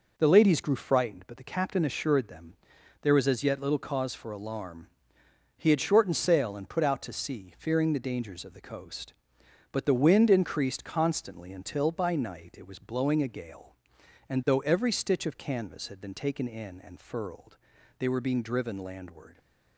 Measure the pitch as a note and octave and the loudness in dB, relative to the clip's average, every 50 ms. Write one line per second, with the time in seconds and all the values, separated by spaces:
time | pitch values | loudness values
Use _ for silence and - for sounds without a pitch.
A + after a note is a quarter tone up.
0 | _ _ _ _ D#3+ D3 E3 G#3 A3+ G3+ E3 - - D3+ C#3 - - - C3+ B2+ | _ _ _ _ 4 8 8 8 8 8 4 4 2 -2 -2 -2 0 2 2 2
1 | B2+ A2+ G2+ F2+ - - - - C3 - - F#3 F#3 F3+ - F#3+ D#3+ C#3 - - | 2 -2 -8 -14 -16 -16 -16 -16 -14 -8 -6 -6 -6 -2 0 0 0 0 -2 -4
2 | - D#3+ D3 C3+ A#2+ G#2 F#2 E2+ E2+ E2 D#2+ _ _ _ - _ _ - _ _ | 0 2 2 2 0 -2 -14 -18 -18 -20 -20 _ _ _ -20 _ _ -20 _ _
3 | - D3 C#3+ C#3+ A#2+ C3+ C3 A#2 - C#3 C#3 C3+ C#3 C#3 D3+ C#3 - - D3 C3 | 2 4 4 4 4 2 0 2 0 0 0 0 0 -2 -2 -2 -2 -4 -2 -2
4 | C3 B2+ - - - A#2 G#2+ G2+ G#2 A2 A2 A2 G2 F2+ E2+ E2+ E2 _ _ _ | -2 -4 -6 -10 -10 -10 -8 -8 -6 -6 -6 -6 -8 -8 -10 -14 -16 _ _ _
5 | _ _ _ _ _ _ _ _ _ _ _ _ - D#3+ D3+ C#3+ - - G3 A3 | _ _ _ _ _ _ _ _ _ _ _ _ 2 4 4 4 2 4 6 6
6 | G#3+ F#3+ D#3 - - - E3+ D3+ B2+ G#2 G2+ G2+ F#2+ - - E3 D#3 C#3+ C#3 - | 6 4 -2 0 4 4 4 4 4 -2 -4 -8 -10 -4 -2 0 0 2 0 -2
7 | - - - - - - C3+ G#2+ F#2 F2+ - _ - D#3+ D#3+ D#3+ D#3+ D#3+ D3+ C3+ | -6 -10 -10 -10 -8 -8 -8 -8 -10 -16 -20 _ -4 0 0 2 2 2 0 0
8 | A#2 B2+ B2+ B2 A#2 G#2+ F2+ F2 - F#2 F2 F#2 - - A#2 F#2+ F#2 E2 - - | -2 -2 -4 -4 -4 -6 -10 -12 -14 -16 -16 -18 -14 -12 -12 -12 -12 -14 -14 -14
9 | - - _ _ _ _ _ _ _ _ - _ _ _ - C#3 - - C3 B2 | -14 -16 _ _ _ _ _ _ _ _ -20 _ _ _ -6 -2 2 2 2 6
10 | C#3 D#3+ F#3+ G#3+ A#3 G#3+ G3 F#3 F3 - - D#3 C#3 C3 - - - - - E3 | 6 6 8 8 8 8 6 4 4 0 0 0 0 -2 -2 -6 -12 -6 -2 0
11 | D#3+ E3 D#3 - - - F2+ F2 F2 F2+ F#2+ F#2+ F#2 - - D3 C#3+ D#3 E3 - | 0 0 0 -4 -8 -12 -14 -14 -14 -12 -12 -12 -12 -6 -2 0 0 0 0 0
12 | F3+ F3 F3 D3+ B2 G#2 F2+ - F2+ F2+ - - F#2+ F#2+ F#2+ - - - A2 B2 | -2 -2 0 -2 -2 -4 -6 -12 -16 -20 -18 -18 -16 -16 -16 -18 -14 -6 -2 0
13 | C3+ C#3+ D3+ D#3 C#3+ B2 - G#2 E2+ D#2+ D#2 - - - _ _ _ _ _ _ | 0 2 2 2 0 -2 -4 -10 -14 -12 -16 -20 -20 -20 _ _ _ _ _ _
14 | _ - - _ _ _ C3+ C3 B2 C#3+ C3+ C3+ - D3 D#3+ F#3 A#3+ A#3+ - - | _ -20 -20 _ _ _ -4 0 2 2 2 2 4 2 2 2 2 -2 -2 -2
15 | - - F#3+ - - E3 - - - - C3+ A#2+ A2+ F2 D#2 E2 - - G2+ F#2+ | 0 0 -2 0 0 -8 -8 -6 -6 -6 -4 -4 -6 -8 -10 -14 -12 -12 -12 -10
16 | G2+ G2 F#2+ - - C#3+ C#3 - B2+ B2 A2 A2+ A2 G2 F2+ F#2 - F2+ F2+ - | -10 -10 -8 -4 -4 -4 -2 -2 -6 -6 -6 -8 -10 -10 -12 -14 -16 -16 -18 -18
17 | - - - A#2+ G#2+ F#2 E2 - - - - _ _ _ _ _ _ _ _ _ | -14 -8 -8 -6 -6 -6 -10 -14 -20 -20 -20 _ _ _ _ _ _ _ _ _
18 | C3 B2+ B2+ B2+ A#2+ C3 B2+ B2 A2+ A2+ A#2+ B2+ A#2+ A#2 G#2 G2 F#2+ F#2 F#2 F#2+ | -2 -2 -2 0 0 0 0 0 0 0 -2 -2 -2 -2 -6 -6 -8 -8 -10 -10
19 | F#2 F2 E2+ D#2+ - - - _ _ _ _ _ _ _ _ | -12 -14 -16 -18 -20 -20 -20 _ _ _ _ _ _ _ _